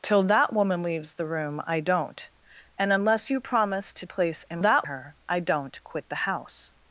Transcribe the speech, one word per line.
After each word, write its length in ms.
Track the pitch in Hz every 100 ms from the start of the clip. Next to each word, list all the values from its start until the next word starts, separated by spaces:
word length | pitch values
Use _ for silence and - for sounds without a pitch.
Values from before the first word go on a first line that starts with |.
"Till 200 | - 208
that 280 | 190 220 294
woman 300 | 214 196 175
leaves 320 | 175 165 151
the 140 | - 156
room, 340 | 160 151 147 165
I 120 | 165
don't; 480 | 156 180 147 - - _ _ - - -
and 120 | 202
unless 380 | 196 208 220 -
you 100 | 269
promise 540 | - 233 208 196 202
to 140 | -
place 400 | 180 - 170 156 -
in 140 | 170
that 280 | 202 247
her, 340 | 147 135 139 - -
I 120 | 180
don't 440 | 175 156 135 -
quit 260 | - - -
the 60 | -
house." 560 | - 170 - - - _ _